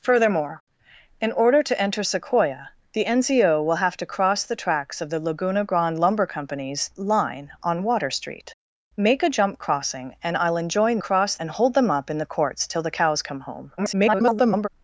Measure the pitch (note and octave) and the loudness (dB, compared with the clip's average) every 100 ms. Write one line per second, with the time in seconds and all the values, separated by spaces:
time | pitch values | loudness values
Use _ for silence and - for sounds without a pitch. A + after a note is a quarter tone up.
0 | - B3 A3 F3+ D3 D#3+ _ _ _ - | 4 4 4 2 -4 -10 _ _ _ -20
1 | _ _ A3 - A#3 C#4+ C#4+ B3 G3+ G#3 | _ _ -2 2 4 4 2 0 0 -2
2 | G3 F#3 - A#3+ D#3 C3 - _ _ A3 | -2 -4 0 2 2 -2 -16 _ _ -4
3 | G#3 B3 B3+ C4+ F#3 D#3 D3+ E3 F#3 - | 0 0 2 4 4 4 2 0 0 -2
4 | E3+ - F#3+ G3+ - A#3 - D3+ C#3 - | -10 0 0 0 -4 -6 -2 -2 -2 -8
5 | D3+ D#3+ E3 D#3+ F#3 G3 G3+ F3 E3+ D#3+ | -6 -4 -2 -2 -2 -2 0 0 0 2
6 | F3 G#3+ F#3 D#3 C#3+ C#3 C3+ C#3 - - | 2 2 -2 -4 -8 -8 -6 -6 -8 -6
7 | G3 G#3+ C#3 B2+ C#3+ - F3 E3+ G3+ A#3+ | 0 0 0 -6 -16 -6 -4 -2 0 0
8 | C3+ - - - - - _ _ _ - | -2 -6 -10 -14 -18 -20 _ _ _ 0
9 | G#3 C4+ E4+ B3+ G3 - - C#3+ - C3+ | 2 2 2 2 0 0 -2 -2 -2 -8
10 | B2+ - E3+ E3+ E3+ E3+ E3+ G#3 A3 A3+ | -12 -8 -4 0 0 0 0 0 2 0
11 | - F#3+ G3 - E3 D3+ B3+ C4 A#3 C#3+ | 0 0 0 -2 -8 0 2 4 2 0
12 | C#3 D#3 D#3 - C#3+ - - E3 D#3+ - | -2 -6 -4 -2 -2 -2 -4 -4 -4 0
13 | E3 D3+ - C#3 C3+ B2+ C#3 - G3+ G3 | 0 0 -4 -10 -10 -14 -14 -6 -2 2
14 | G#3+ G3+ A#3 A3 A#3+ G3+ G3+ _ | 2 4 2 4 2 2 -2 _